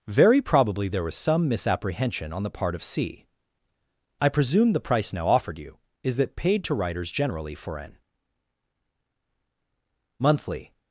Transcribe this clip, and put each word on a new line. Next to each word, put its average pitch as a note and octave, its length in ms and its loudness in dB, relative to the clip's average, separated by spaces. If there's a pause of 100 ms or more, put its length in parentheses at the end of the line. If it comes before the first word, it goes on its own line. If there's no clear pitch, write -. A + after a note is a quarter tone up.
Very F#3+ 340 6
probably G#2 460 2
there F#2 160 -2
was E2 120 -4
some E3 320 0
misapprehension G#2+ 840 -2
on F#2+ 100 -6
the G#2 60 -4
part F2 260 -4
of E2 80 -8
C. - 440 -4 (920)
I C#3+ 100 2
presume E3 440 4
the E3 60 0
price - 340 0
now E2+ 140 -2
offered G2+ 300 2
you D#2 200 -16 (260)
is B2+ 140 -2
that C3 180 0
paid F#3+ 300 0
to - 80 -2
writers F2 380 -2
generally D#2+ 440 -4
for D#2 220 -10
an D2 200 -14 (2250)
'Monthly.' B2+ 540 0 (160)